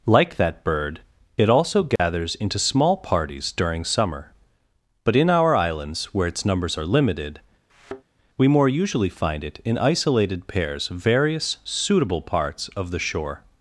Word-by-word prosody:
Like - - +5
that 80 -1 -1
bird, 75 0 -3 0.4
it 105 - +4
also 165 - +4
gathers 85 - -1
into 100 -1 -4
small 150 - +3
parties 75 - -3
during 85 0 -3
summer; - - -2 0.7
but - - +1
in 155 +7 +5
our 165 -2 +5
islands, 80 -1 -2
where 95 -4 -2
its 85 - -4
numbers 90 -4 -1
are 80 0 -6
limited, 90 - 0 1.0
we 130 - +5
more 140 0 +5
usually 135 - 0
find 80 -4 -4
it 75 0 -10
in 115 +1 -1
isolated 115 - +1
pairs 80 -8 -3
various 130 - 0
suitable 95 - 0
parts - - -3
of 95 -3 -6
the 85 - -4
shore. - - -4
95 Hz, 150 wpm, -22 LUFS, 80-140 Hz, 1.0 s, Like